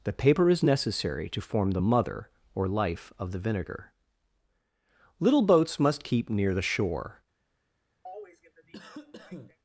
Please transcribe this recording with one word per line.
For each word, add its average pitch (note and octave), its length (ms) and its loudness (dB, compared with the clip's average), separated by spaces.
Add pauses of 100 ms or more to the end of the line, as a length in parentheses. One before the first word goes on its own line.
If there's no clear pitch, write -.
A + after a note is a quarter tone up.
The G2+ 100 -6
paper D3+ 360 4
is F3 140 2
necessary G2 640 -2
to - 120 -6
form G2 300 0
the F#2 100 0
"mother," A2+ 520 0 (240)
or F#2+ 140 -2
life F#2+ 500 -4
of F#2 140 -6
the F#2+ 60 -6
vinegar. G2+ 520 -6 (1300)
LITTLE B3+ 240 4
BOATS E3+ 380 4
MUST C#3+ 240 2
KEEP A#2+ 240 -2
NEAR G2+ 260 0
THE F#2+ 80 0
SHORE. - 580 -4 (2500)